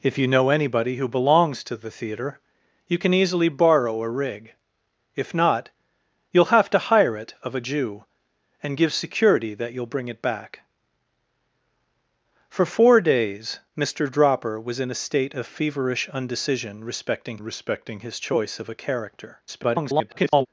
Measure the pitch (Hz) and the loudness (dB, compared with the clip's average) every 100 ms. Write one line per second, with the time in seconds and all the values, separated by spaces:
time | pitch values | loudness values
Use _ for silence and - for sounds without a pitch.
0 | 135 139 131 131 131 151 143 117 120 127 | -2 0 2 4 4 2 0 0 -2 -4
1 | 127 127 131 160 165 127 - 113 113 - | -2 0 4 4 4 -2 -10 -10 -10 -10
2 | 110 107 135 - _ _ _ _ _ 175 | -8 -6 -8 -10 _ _ _ _ _ -2
3 | 185 185 185 175 165 139 165 151 120 113 | 2 2 2 0 0 4 4 6 2 -2
4 | 113 120 139 104 113 _ _ _ _ _ | -4 -4 -6 -8 -14 _ _ _ _ _
5 | _ - 131 170 170 117 - _ _ _ | _ -8 -4 0 2 0 -4 _ _ _
6 | _ _ _ 175 170 233 196 190 - 220 | _ _ _ 4 6 4 4 0 4 4
7 | 151 107 113 - 123 127 120 147 120 104 | 4 0 -12 -10 -6 -6 -4 -4 -4 -8
8 | _ _ _ _ _ _ 147 139 160 - | _ _ _ _ _ _ -8 0 0 0
9 | 156 - 220 147 110 104 120 123 120 139 | -6 2 4 4 0 -6 -8 -6 -6 -6
10 | 123 117 127 107 104 - _ _ _ _ | -8 -6 -4 -4 -10 -20 _ _ _ _
11 | _ _ _ _ _ _ _ _ _ _ | _ _ _ _ _ _ _ _ _ _
12 | _ _ _ _ _ - 175 - 240 240 | _ _ _ _ _ -2 0 6 6 8
13 | 165 131 107 101 113 - _ - 143 - | 6 2 0 -4 -12 -14 _ -6 -4 -2
14 | 143 139 143 131 117 110 117 120 127 127 | -2 4 4 4 -2 -6 -8 -6 -6 -6
15 | - 143 135 135 117 - 151 143 127 123 | -2 -2 -2 -6 -10 -4 -4 -2 -2 -4
16 | - 135 127 120 - 127 113 104 113 - | -6 -6 -6 -6 -2 -4 -4 -12 -12 -8
17 | - 110 - 107 107 - - 107 - 104 | -4 -4 -6 -12 -12 -10 -6 -6 -8 -12
18 | 117 - - 117 110 - - 113 - 123 | -12 -12 -2 -2 -2 -8 -12 -10 -6 -6
19 | 104 - 113 - - - 120 117 143 143 | -8 -14 -20 -20 -20 -4 -2 -2 0 -2
20 | 151 - 180 143 131 | -2 -2 2 2 2